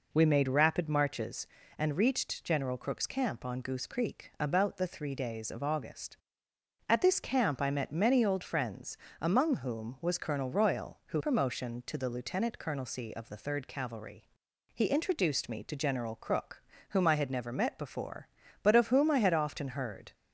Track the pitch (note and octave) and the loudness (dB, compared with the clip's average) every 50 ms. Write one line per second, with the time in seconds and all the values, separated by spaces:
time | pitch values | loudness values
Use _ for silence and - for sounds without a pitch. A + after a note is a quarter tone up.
0 | _ _ _ D#3 D#3+ D#3 D3+ C#3+ C#3 C3+ B2+ C#3+ D#3 D#3+ - - D#3+ D3 D3+ D3 | _ _ _ 6 6 6 6 4 4 4 4 4 4 4 4 0 -2 2 2 2
1 | C#3+ C3+ - - A2 G#2+ - - - _ - - - - - - D#3 D#3 C#3 D#3+ | 2 2 0 -4 -6 -6 -6 -10 -12 _ -16 -20 -20 -20 -4 -2 -2 0 2 2
2 | G#3+ C4 C4 - - - - - _ - E3 C#3+ C#3 B2+ B2+ B2+ - - B2 - | 2 2 2 0 -6 -6 -8 -10 _ 0 0 0 0 -2 -4 -4 -4 -6 -4 -4
3 | - - - C4 C4+ G3+ C3 - - B2+ B2 B2+ A#2+ - C3 B2 - - - B3 | -6 -6 -2 -2 -2 -2 -2 -4 -6 -4 -4 -4 -4 -4 -4 -4 -6 -6 -4 -2
4 | B3 - - - - - _ _ D3+ C#3+ D#3 F#3 G3+ G3+ - - F#3 F3 - - | -2 -2 -4 -10 -20 -20 _ _ -2 0 2 2 2 0 0 -2 -4 -4 -2 -6
5 | D3+ C#3+ C#3 C3 C3 A#2+ A2+ A2+ A2 - - A#2 C#3 D3 D#3 D3+ D3 C3+ A2 - | -6 -4 -4 -4 -4 -4 -4 -6 -6 -8 -6 -4 -2 -2 -2 -2 -4 -8 -12 -12
6 | - - - _ _ _ _ _ _ _ _ _ _ _ _ _ _ - A3+ A3+ | -14 -14 -14 _ _ _ _ _ _ _ _ _ _ _ _ _ _ 0 2 4
7 | - F#4 - - - - B3+ C4+ A3 E3 C#3 - C#3+ C#3 C#3+ C#3+ C3+ - C#3+ E3 | 4 4 2 2 -4 -2 0 2 2 2 2 0 0 0 0 0 -2 -2 0 2
8 | G3 A#3+ C4+ B3+ A#3 G#3 F#3+ F#3 - - - D#3 C3 A2 F#2 - - - - _ | 4 4 6 6 4 4 2 0 -2 -2 -2 -2 0 -2 -4 -8 -12 -14 -14 _
9 | - - - - - E3 F#3 A#3+ D4+ E4 C4+ C#3+ A#2+ C3 A2+ A2+ A2 A2+ C3 - | -18 -20 -10 -2 0 2 4 4 4 2 0 0 0 -4 -4 -4 -6 -8 -8 -2
10 | - E3+ E3+ - - - D3 C#3 C3+ B2+ C3+ G3 A3 F#3 C3+ A2 F#2 - - _ | -2 -2 -2 -2 -2 -2 -2 -2 -2 -2 0 2 2 2 2 0 -4 -8 -12 _
11 | _ _ - D#3 - D4+ C4+ G3 C#3 B2+ - - C3 A#2+ A#2 B2 - - - C3+ | _ _ -4 -2 0 2 2 2 2 0 -2 -4 -6 -6 -6 -6 -8 -8 -6 -4
12 | C3 B2+ A#2+ B2 B2 - - F#3+ A3 A#3 - - - E3 D3 C#3 B2+ - - - | -4 -2 -4 -4 -6 -4 -4 -2 -2 -4 -6 -6 -6 -4 -4 -4 -4 -6 -6 -8
13 | A#2+ A2 - - A2+ - G#2 G2+ - C#3+ D3 C#3+ B2+ - - C#3 C3 A#2+ A#2+ A2 | -8 -8 -8 -10 -10 -10 -12 -8 -6 -4 -4 -4 -6 -6 -6 -6 -6 -6 -6 -10
14 | G#2+ A2 G2 G2 _ _ _ _ _ _ _ _ _ _ _ - A3+ - - D#4 | -10 -12 -14 -18 _ _ _ _ _ _ _ _ _ _ _ -2 0 2 2 0
15 | - - E4+ - G3 D#3 C3+ - - - A#2 G#2+ G#2+ - D3 C#3 - C#3+ C3 B2+ | 0 -2 0 0 0 0 0 -2 -6 -6 -8 -8 -8 -8 -6 -2 -2 -2 -2 -2
16 | A#2+ A2+ A2+ _ - - F#3 - - _ - - _ _ - - - _ - F#3+ | -4 -4 -6 _ -4 -2 -2 -2 -2 _ -20 -20 _ _ -20 -20 -20 _ 0 2
17 | F#3 E3 D#3 D3 D3 C3 C3 B2+ A#2 A#2+ A#2+ D3+ A3+ C4+ - - D3 - - - | 4 4 4 2 0 -2 -2 -4 -4 -4 -2 -2 -2 -2 -2 -6 -10 -6 -6 -6
18 | G#2 - - - - _ _ _ _ - - _ _ G3+ G#3+ A#3+ A3+ - B3 C4+ | -6 -6 -10 -12 -14 _ _ _ _ -20 -20 _ _ 6 6 6 6 6 4 6
19 | D4 D#4 D4 C4 G#3+ F#3 E3+ D#3 D3+ D3 - - D3 C3 - C#3 C3 A2+ G2 G2+ | 6 6 4 4 4 4 4 4 2 0 -2 -4 -6 -4 -4 -4 -4 -4 -6 -10
20 | G#2 - _ _ _ _ | -14 -20 _ _ _ _